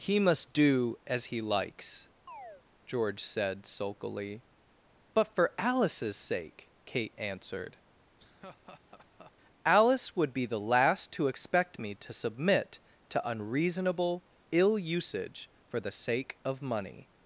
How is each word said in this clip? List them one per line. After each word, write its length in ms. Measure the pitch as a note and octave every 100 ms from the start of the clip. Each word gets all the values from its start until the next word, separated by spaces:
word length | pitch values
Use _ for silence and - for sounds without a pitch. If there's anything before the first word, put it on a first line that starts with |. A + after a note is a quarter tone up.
"He 180 | - G#3
must 340 | F#3+ D#3+ -
do 440 | D3+ D3 C3 A#2+ G#2+
as 200 | - B2
he 160 | - A#2+
likes," 680 | G#2+ G2+ F2+ - - - - _ - A#5 F5+ D5+ _ _ -
George 360 | B2 G#2+ G#2
said, 440 | - - G2 F#2+ G2
sulkily. 800 | - G2+ G#2 G#2+ G#2 G2+ G#2+ _ _ _ _ _ _ _
"But 220 | A3 G#3
for 180 | - E3+ -
Alice's 580 | A3+ B3+ F#3+ - A2+ G2+
sake!" 560 | - G2+ D#2+ - - _ -
Kate 260 | C3 A2 -
answered. 580 | G#2+ F#2+ - F#2 - - _ _ _ _ - _ F#3+ - - - _ - - _ F3 _ _ _
"Alice 500 | D#3 F#3+ A3+ C4 -
would 200 | - D3
be 120 | B2+
the 140 | A#2+ A2
last 540 | G#2+ B2 C#3 F#3 -
to 160 | - C#3
expect 500 | - - F3 F3+ -
me 160 | G#2+
to 200 | G2+ -
submit 680 | - A#2 A2 F3 D#3+ - - _ _ _
to 200 | - A#2
unreasonable 960 | A2+ G#2 C3 F3 E3+ F#3 F3 F3 F3 _ _ _
ill 280 | E3 G3 A3
usage 720 | E3 E3+ - G2 F2 - - _ _
for 120 | A#2
the 120 | G2
sake 480 | - - B2 C3+ -
of 200 | C3 C3+
money. 480 | C3+ A2 F#2+ A#1 - _